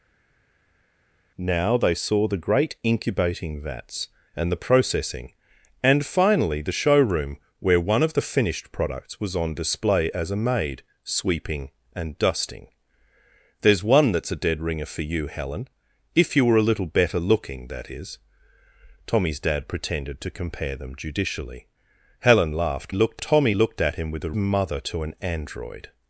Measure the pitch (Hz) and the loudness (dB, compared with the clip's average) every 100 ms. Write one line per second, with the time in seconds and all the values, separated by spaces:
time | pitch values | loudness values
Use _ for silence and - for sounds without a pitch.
0 | _ _ _ _ _ _ _ _ _ _ | _ _ _ _ _ _ _ _ _ _
1 | _ _ _ - 90 87 92 120 101 85 | _ _ _ -6 0 2 2 4 2 2
2 | - 104 107 98 90 110 156 - 113 113 | 0 2 2 -2 2 2 2 -2 0 0
3 | - 95 87 87 80 76 73 60 - - | 0 0 0 -2 -6 -6 -8 -10 -12 -12
4 | - _ _ - 85 87 - 127 123 80 | -12 _ _ -4 -2 -2 4 4 4 -2
5 | - 65 62 _ _ _ _ _ 131 143 | -4 -10 -12 _ _ _ _ _ 2 2
6 | 143 - 190 196 92 76 82 - 151 147 | 2 2 4 4 2 0 -2 0 4 4
7 | 120 85 71 69 _ _ 95 90 87 110 | 4 2 -2 -8 _ _ 4 4 4 2
8 | 156 - - - 101 78 - - 76 65 | 2 0 0 0 0 -2 -10 -4 -4 -4
9 | - - 101 90 82 78 80 - 107 95 | -12 -8 -4 -2 -2 -2 -4 -2 2 2
10 | 82 90 82 98 117 123 76 65 _ _ | 2 -2 -4 -2 0 0 -2 -6 _ _
11 | - - 98 82 - 73 67 _ _ - | -8 -4 0 -2 -2 -6 -8 _ _ -8
12 | 82 73 98 - - 50 - _ _ _ | -8 0 0 0 -8 -10 -18 _ _ _
13 | _ _ _ _ _ _ 107 98 104 139 | _ _ _ _ _ _ 4 4 4 4
14 | 143 87 - 82 82 78 80 78 76 - | 6 0 -2 -2 -2 0 -2 -4 -6 -6
15 | 78 82 71 - 69 78 131 _ _ _ | -4 -4 -4 -6 -6 -6 -10 _ _ _
16 | _ 165 170 143 120 113 107 110 87 95 | _ 0 2 2 4 4 4 0 0 2
17 | 85 90 90 110 - 67 64 65 - 65 | 2 0 2 0 0 -14 -10 -12 -10 -12
18 | 90 - _ _ _ _ _ _ - - | -12 -16 _ _ _ _ _ _ -20 -20
19 | - 113 87 73 80 73 - 90 - 78 | -2 0 0 -2 -2 -2 -4 -8 -4 -6
20 | 69 67 - - 87 - 71 67 65 71 | -6 -8 -10 -8 -8 -6 -6 -6 -10 -10
21 | 80 76 95 - 64 62 _ _ _ _ | -6 -4 -4 -6 -10 -14 _ _ _ _
22 | _ _ 123 110 82 76 82 69 - 95 | _ _ 6 6 4 0 -2 -2 -6 0
23 | 110 - - 151 131 98 110 - 78 73 | 0 0 0 2 4 2 0 2 -2 -2
24 | 80 78 78 107 101 101 92 69 - 85 | -6 -4 -4 -2 0 0 0 -4 -4 -4
25 | 78 - 92 82 71 - 58 52 - _ | -6 -6 -6 -4 -6 -10 -10 -12 -16 _